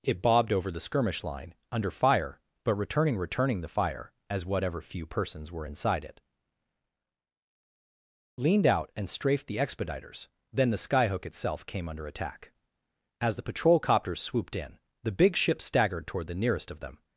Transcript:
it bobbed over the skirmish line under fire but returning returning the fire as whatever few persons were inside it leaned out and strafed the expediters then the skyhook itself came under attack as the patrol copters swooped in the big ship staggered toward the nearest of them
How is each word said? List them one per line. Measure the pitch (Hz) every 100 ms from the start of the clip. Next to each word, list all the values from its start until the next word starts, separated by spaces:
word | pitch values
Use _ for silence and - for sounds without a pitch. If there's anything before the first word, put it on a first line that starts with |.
it | - 90
bobbed | 120 117 113
over | 101 92
the | 82
skirmish | - 143 113 82
line | 82 69 82 - _
under | 117 98
fire | - 131 120 69 - _ _
but | -
returning | 101 101 151 156 107
returning | 87 - 135 101
the |
fire | 82 - 87 71 - _ _
as | 101
whatever | 87 95 92 82
few | - 90
persons | 78 - 95 78 78
were | 85
inside | 73 73 113 85
it | 71 - _ _ _ _ _ _ _ _ _ _ _ _ _ _ _ _ _ _ _ _ _ -
leaned | 135 208 156
out | 90 76 -
and | 95
strafed | - 139 139 -
the | 107
expediters | 139 - 82 71 - - - _ _
then | 110 127
the | 113
skyhook | - 131 113 92 -
itself | - 95 78 -
came | 101 85
under | 78 76
attack | - 78 - - _ _ _ _ _ _ _
as | 117
the | 95
patrol | - - 160 170
copters | - 113 - 85
swooped | - 123 95
in | 95 69 - _ _
the | 113
big | 95 190 175
ship | - 147
staggered | - 131 107 87 76
toward | 95 82
the | 87
nearest | 120 87 -
of | 78
them | 67 73 _